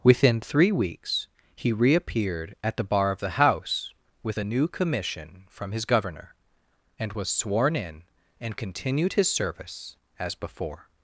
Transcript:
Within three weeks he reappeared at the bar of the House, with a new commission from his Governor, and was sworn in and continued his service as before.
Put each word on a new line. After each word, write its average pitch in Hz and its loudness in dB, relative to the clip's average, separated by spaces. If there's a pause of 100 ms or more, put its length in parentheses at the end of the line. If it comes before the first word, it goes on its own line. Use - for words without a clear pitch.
Within 123 6
three 165 2
weeks - -4 (260)
he - 0
reappeared 107 0
at 110 -2
the 110 -2
bar 98 2
of 98 -6
the 95 -4
House, - 0 (300)
with 110 -2
a 104 -2
new 120 0
commission 92 -4
from 101 -8
his 110 -4
Governor, 95 -2 (640)
and 104 -4
was 98 -4
sworn 117 0
in 85 -8 (360)
and 117 -6
continued 131 -2
his - 2
service - -6 (240)
as 90 -4
before. 82 -10 (160)